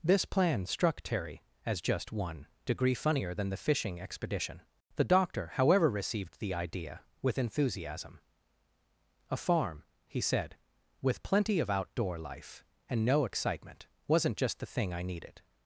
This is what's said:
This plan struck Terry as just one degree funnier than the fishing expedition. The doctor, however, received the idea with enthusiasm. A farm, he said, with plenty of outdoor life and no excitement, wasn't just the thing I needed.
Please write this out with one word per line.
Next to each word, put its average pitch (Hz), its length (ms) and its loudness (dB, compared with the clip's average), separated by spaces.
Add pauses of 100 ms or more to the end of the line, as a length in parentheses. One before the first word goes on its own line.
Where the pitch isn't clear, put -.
This 185 220 4
plan 156 400 2
struck - 360 0
Terry 82 420 -4 (200)
as 107 160 -2
just - 320 0
one 85 360 -4 (180)
degree 127 300 2
funnier 120 400 0
than 98 140 0
the 95 80 -2
fishing 95 440 0
expedition. 95 600 -6 (340)
The 147 80 2
doctor, 147 500 2
however, 160 360 4
received 101 500 -4
the 95 160 -2
idea 85 460 -4 (200)
with 131 160 0
enthusiasm. 107 800 -2 (1080)
A 139 80 0
farm, 104 460 2 (240)
he - 120 -4
said, - 360 0 (460)
with 131 220 0
plenty 202 360 2
of 107 100 0
outdoor 98 480 0
life - 460 -10 (260)
and 113 160 2
no 135 200 4
excitement, - 600 -6 (200)
wasn't 147 300 2
just - 220 0
the 113 60 -6
thing 98 280 -2
I 87 100 -2
needed. 90 380 -6 (240)